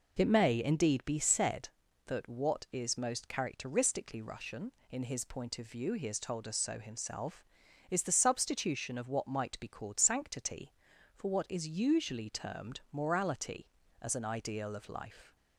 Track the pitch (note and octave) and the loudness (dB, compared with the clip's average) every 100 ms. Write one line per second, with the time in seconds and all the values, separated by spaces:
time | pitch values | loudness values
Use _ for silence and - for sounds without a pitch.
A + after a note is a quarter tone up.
0 | _ - - G#3+ E3 A#2 C3+ D3+ E3 C3+ | _ 2 6 8 8 6 4 6 6 6
1 | - D3+ - - E3 - - _ _ _ | 2 0 4 4 4 0 -10 _ _ _
2 | - B2+ - A#2+ C#3+ - - C3 A#2+ C3 | -4 -4 -4 0 0 0 -4 -4 -2 -2
3 | A#2+ A#2+ - - B2+ - C3 F3 C4 - | -2 -4 -4 -2 -2 -4 -2 2 2 0
4 | - A2+ A2 - - A2 A3 _ _ C3 | -6 -10 -8 -10 -8 -8 -10 _ _ -6
5 | A#2+ B2+ - C3+ A#2+ - A#2 A#2+ C#3 A#3 | -4 -4 -4 -6 -6 -6 -8 -4 -2 -2
6 | A#2 G#2+ - A#2 A2 G#2+ - A2+ G#2+ A2 | -2 -4 -4 -6 -2 -2 -2 -4 -8 -8
7 | - - C3 - _ _ _ - - F#3 | -6 -4 -6 -6 _ _ _ -20 -2 -2
8 | - - B3+ B3+ - - F#3+ C#3 - B2 | 2 6 6 4 0 0 0 -2 -4 -6
9 | B2 C#3 B2 C3+ A#2+ - A#2 - G#2 G#2 | 0 -2 0 -2 -2 -6 -10 -8 -6 4
10 | - B3 D4+ - - - - _ _ - | 4 4 -4 -8 -8 -8 -12 _ _ -20
11 | - _ G3+ F#3+ - F3+ D#3 D#3+ B3+ D#4+ | -20 _ -2 0 0 -4 -4 0 4 4
12 | - A#2+ G#2+ - G2+ G2 G2+ - - D3 | 2 -4 -6 -6 -8 -8 -8 -12 -10 -4
13 | D3+ F3 F#3+ C3+ - - - _ _ _ | 0 0 0 -2 -6 -8 -12 _ _ _
14 | A#2+ C3 A2 A2+ A2+ G#2+ G#2 G#2 - - | -4 -2 -2 -4 -4 -4 -4 -6 -8 -10
15 | A#2 - - _ _ | -10 -16 -20 _ _